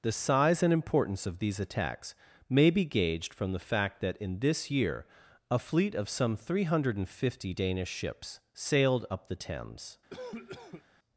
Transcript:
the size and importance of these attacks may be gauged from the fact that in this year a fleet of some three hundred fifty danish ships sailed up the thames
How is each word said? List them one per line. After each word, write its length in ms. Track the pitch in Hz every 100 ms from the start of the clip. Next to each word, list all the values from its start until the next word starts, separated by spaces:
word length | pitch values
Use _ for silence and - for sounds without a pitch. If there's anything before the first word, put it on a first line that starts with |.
the 80 | 113
size 520 | - - 135 151 175
and 100 | 175
importance 540 | 165 - 151 - 98 101
of 140 | 87
these 200 | 107 98
attacks 540 | 98 - 78 58 - - - - _
may 220 | 127 160
be 160 | 180 160
gauged 480 | 110 85 82 -
from 180 | - 95
the 140 | 92 -
fact 340 | 110 101 -
that 160 | 95 -
in 240 | 98 92
this 300 | 135 156 -
year 360 | 139 95 58 - - - _ _
a 80 | 123
fleet 400 | - 160 202 -
of 120 | 101
some 280 | - 120 107
three 280 | - 185
hundred 440 | 170 160 135 101 92
fifty 440 | - 127 - 95
danish 380 | 90 95 92 90
ships 520 | - 78 - - - _
sailed 540 | - - 143 135 127 -
up 180 | 95 _
the 80 | 90
thames 600 | - 73 57 57 - - _ - 508 233 - 392 427 165 _ _ _